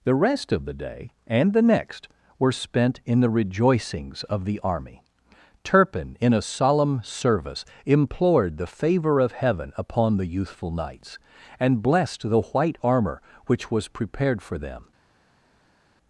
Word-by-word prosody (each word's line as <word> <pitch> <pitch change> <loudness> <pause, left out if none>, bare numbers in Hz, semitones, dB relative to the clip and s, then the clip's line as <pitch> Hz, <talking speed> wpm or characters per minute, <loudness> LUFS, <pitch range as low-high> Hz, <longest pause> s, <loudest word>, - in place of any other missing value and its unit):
The 125 - +3
rest 245 - +1
of 90 -11 -1
the 70 0 -9
day 70 - -12 0.2
and 115 - +3
the 225 +1 +4
next 225 -2 +2 0.3
were 130 -1 +2
spent 125 0 -1
in 120 0 +2
the 120 -2 +4
rejoicings 105 - 0
of 100 -2 -5
the 105 0 -3
army. 85 -9 -5 0.6
Turpin 185 - +3
in 120 0 +5
a 110 - +4
solemn 140 +4 +1
service 90 - -2 0.2
implored 145 - +3
the 90 - -6
favor 155 - +1
of 125 -2 +2
Heaven 70 - -2
upon 110 -2 0
the 95 -1 -2
youthful 90 -1 -7
knights, 80 -6 -9 0.4
and 125 -3 +2
blessed 135 - +1
the 115 0 +4
white 160 +7 -1
armor 120 -4 +1 0.2
which 125 - -1
was 110 -5 -2
prepared 120 0 -3
for - - -8
them. - - -12
120 Hz, 150 wpm, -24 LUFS, 95-140 Hz, 0.6 s, in